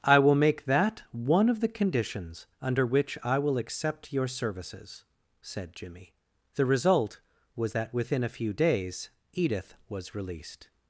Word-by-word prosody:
"I 140 0 +9
will 140 +1 +7
make 150 +1 +3
that 180 +12 +2
one 150 - +3
of 240 -2 +2
the 225 - +2
conditions 120 - -3
under 130 0 +1
which 135 +4 +1
I 125 +2 +1
will 140 -1 +1
accept 155 +7 -4
your 135 -2 0
services," 115 - -7 0.4
said 90 -1 -10
Jimmy. 90 -1 -15 0.4
The 140 - +2
result 135 - +3 0.4
was 115 -1 -3
that 110 0 -4
within 125 +2 -1
a 120 - 0
few 110 -2 -5
days 95 - 0 0.2
Edith 110 - -2
was 95 -4 -9
released. 90 -6 -10
130 Hz, 155 wpm, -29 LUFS, 105-150 Hz, 0.4 s, I